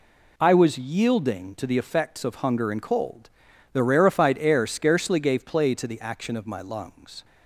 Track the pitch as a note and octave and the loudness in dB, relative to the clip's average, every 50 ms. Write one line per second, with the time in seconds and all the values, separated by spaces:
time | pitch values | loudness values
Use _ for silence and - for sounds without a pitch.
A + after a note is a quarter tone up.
0 | _ _ _ _ _ _ _ _ D#3 E3+ F#3 F3+ F3 D#3 - C3+ B2+ C3 D#3+ F#3+ | _ _ _ _ _ _ _ _ 4 6 8 8 6 4 4 -2 -10 -4 0 0
1 | A3+ A#3+ B3+ A3+ C#3+ B2+ G#2 F2+ F2+ F#2+ G2 - - B2+ B2+ B2 - - - E3 | 2 2 2 2 0 -2 -4 -4 -10 -14 -10 -10 -4 -2 -2 -2 -2 -2 -4 -4
2 | D#3 - _ - - B2 - - - C3+ A#2+ A#2 A#2 G#2+ G#2 G#2+ - - A#3 A#3+ | -4 -4 _ -8 -8 -8 -6 -4 -2 -2 -2 -2 -2 -4 -4 -6 -4 -4 -4 -4
3 | - - - A2+ A2 - _ _ _ _ _ _ _ _ _ C3 A#2+ B2 C3+ D3+ | -4 -6 -10 -18 -20 -20 _ _ _ _ _ _ _ _ _ -2 0 2 4 4
4 | F#3 F#3+ - - E3 C#3 C3 - D#3 D#3 D#3 C3 A2 G#2 - - - D3+ E3 F3 | 4 4 4 4 2 2 2 0 2 2 2 2 0 -2 -6 -2 2 2 2 2
5 | - - F#3 E3 D3 C#3+ C3 B2+ _ - - D#3+ D3+ C3+ B2 - - A#2 A2+ A2 | 0 -2 -2 0 0 0 -2 -2 _ -4 -2 0 0 0 0 -2 -6 -10 -10 -10
6 | A2+ A2+ A2+ - - - A#2 A2+ G2 G#2+ G2+ F#2+ F#2 F#2+ A2 G#2+ F#2 - _ - | -10 -10 -10 -10 -8 -8 -8 -8 -8 -10 -10 -10 -10 -10 -10 -10 -10 -12 _ -20
7 | - - - - _ _ _ _ _ | -20 -20 -20 -20 _ _ _ _ _